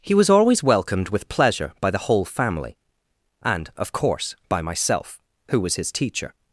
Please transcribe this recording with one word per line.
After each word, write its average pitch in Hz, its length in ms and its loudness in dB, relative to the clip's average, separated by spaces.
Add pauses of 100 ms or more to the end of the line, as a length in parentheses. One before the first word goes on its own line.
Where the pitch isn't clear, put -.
He 202 120 0
was 202 160 6
always 220 320 6
welcomed 98 460 2
with 101 200 -4
pleasure 110 500 0
by 95 120 0
the 95 160 -4
whole 101 180 2
family, 85 500 -4 (680)
and, 90 340 -4
of - 140 -6
course, - 440 -4 (120)
by 90 140 -2
myself, - 580 -4 (300)
who 131 100 0
was 90 160 -2
his - 160 -6
teacher. - 420 -6 (200)